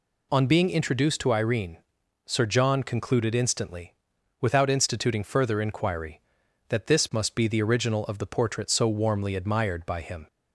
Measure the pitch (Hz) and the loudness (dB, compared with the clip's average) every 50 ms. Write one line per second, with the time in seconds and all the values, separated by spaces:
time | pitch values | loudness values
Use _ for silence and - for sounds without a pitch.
0 | _ _ _ _ _ _ 143 131 135 120 151 170 180 185 - 165 143 - 143 117 | _ _ _ _ _ _ 2 2 4 4 4 4 4 2 0 -2 0 0 0 2
1 | 139 160 - - - 131 113 107 110 113 123 117 98 85 82 - _ _ _ _ | 2 0 0 0 0 2 2 2 2 0 0 -2 -4 -6 -12 -18 _ _ _ _
2 | _ _ _ _ _ - - - 120 107 95 127 127 135 135 135 127 - 120 113 | _ _ _ _ _ -6 0 0 0 2 4 2 4 4 2 0 -2 -2 -4 -4
3 | - - 131 120 110 113 110 120 123 120 - - 110 - 85 87 85 - _ _ | 0 2 0 2 2 2 0 0 0 0 -2 -4 -6 -8 -8 -14 -14 -14 _ _
4 | _ _ _ _ _ _ _ _ - 123 - 139 139 135 139 135 - - 127 113 | _ _ _ _ _ _ _ _ -2 2 4 4 4 4 2 0 0 0 -2 0
5 | - 123 113 107 101 - - 135 131 113 110 104 107 107 - - - 98 87 82 | 0 0 0 0 -4 0 0 0 2 2 0 0 -2 -4 -4 -4 -4 -4 -2 -4
6 | 80 78 78 _ _ _ _ _ _ _ _ _ _ _ 120 110 _ - 151 156 | -6 -10 -14 _ _ _ _ _ _ _ _ _ _ _ -4 -4 _ 2 2 2
7 | - - - 110 104 - _ - 113 107 113 110 107 104 120 120 - 120 110 107 | 2 0 -2 -2 -2 -2 _ 0 0 2 2 0 2 2 2 2 2 0 -2 -2
8 | 104 - 104 101 107 - - - 120 107 - - 104 - - - 120 113 107 104 | -2 -4 -6 -6 -8 -4 -2 -2 -2 -2 -2 -6 -4 -4 0 2 2 2 2 2
9 | 110 110 107 101 101 101 98 95 90 104 107 110 113 101 87 85 82 - 90 85 | 0 0 0 0 0 -2 -2 -2 -2 0 0 0 0 -2 -4 -6 -6 -6 -8 -8
10 | 80 - 92 82 76 _ _ _ _ _ | -8 -10 -12 -14 -14 _ _ _ _ _